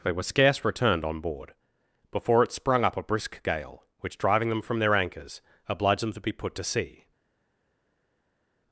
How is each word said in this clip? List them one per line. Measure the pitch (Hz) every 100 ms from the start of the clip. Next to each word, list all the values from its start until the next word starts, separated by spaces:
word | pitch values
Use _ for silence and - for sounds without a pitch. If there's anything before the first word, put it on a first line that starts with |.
They | 95
were | 85
scarce | 90 - 135 139
returned | 110 - 120 87
on | 78 80
board, | 82 69 - _ _ _ _ _ _
before | 101 - 117
it | 120
sprung | - - 127
up | 104 92
a |
brisk | - 107 - -
gale, | - 80 67 65 _ _
which | - -
driving | 98 107 117
them | 110
from | - 117
their | 107
anchors, | 101 90 - 78 - _ _ -
obliged | 92 101 104
them | 113
to | 101
be | 107
put | - 92
to | -
sea. | 90 120 82 - _ _ _ _ _ _ _ _ _ _ _ _ _ _ _ _ _